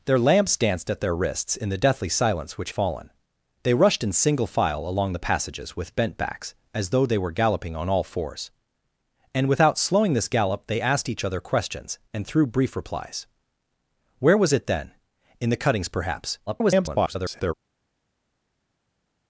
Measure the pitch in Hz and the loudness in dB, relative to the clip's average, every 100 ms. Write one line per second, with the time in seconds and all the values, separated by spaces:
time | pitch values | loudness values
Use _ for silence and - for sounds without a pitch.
0 | - 131 120 190 202 - 110 90 - 104 | 2 2 6 4 2 0 0 0 -4 -4
1 | 98 85 85 - - - 107 98 135 - | -2 0 -2 -4 -6 -6 -4 0 0 0
2 | 92 - 117 90 69 - 90 - 98 71 | -2 0 0 -2 -6 -10 -8 -2 -2 -4
3 | - _ _ _ _ _ 127 123 196 - | -14 _ _ _ _ _ 0 4 4 4
4 | 110 92 151 143 110 - 87 76 80 95 | -2 0 0 0 0 0 0 -2 -2 -2
5 | 98 87 - 82 - - 65 - 85 - | -2 -2 -2 -2 -2 -10 -10 -8 -6 -2
6 | 113 82 - - - _ _ 110 92 127 | -2 -2 -6 -6 -14 _ _ -6 0 0
7 | 131 107 92 82 113 92 87 80 87 95 | 2 0 0 0 2 0 -4 -4 0 0
8 | 82 - 76 - - _ _ _ _ _ | 0 -6 -6 -8 -14 _ _ _ _ _
9 | _ _ _ 131 135 139 156 - - 190 | _ _ _ -2 2 6 4 4 0 2
10 | 214 127 - 117 98 101 - 110 120 139 | 4 2 2 0 0 -2 -4 -2 0 -2
11 | - 107 98 90 - 127 - - - - | -2 -4 -4 -4 -2 -2 -2 -10 -12 -16
12 | _ 110 101 156 139 123 131 - - 85 | _ -8 -2 2 2 2 0 -2 -6 -8
13 | - - - _ _ _ _ _ _ _ | -8 -14 -16 _ _ _ _ _ _ _
14 | _ _ 139 208 175 139 - 85 71 _ | _ _ 4 6 4 2 0 -2 -4 _
15 | _ _ _ _ 120 117 147 110 90 92 | _ _ _ _ 0 2 2 0 -2 -4
16 | 87 73 - - - - 214 180 82 73 | -4 -6 -8 -10 -8 -2 2 2 2 0
17 | 90 92 90 - 90 80 _ _ _ _ | 0 -2 -6 -2 -4 -4 _ _ _ _
18 | _ _ _ _ _ _ _ _ _ _ | _ _ _ _ _ _ _ _ _ _
19 | _ _ | _ _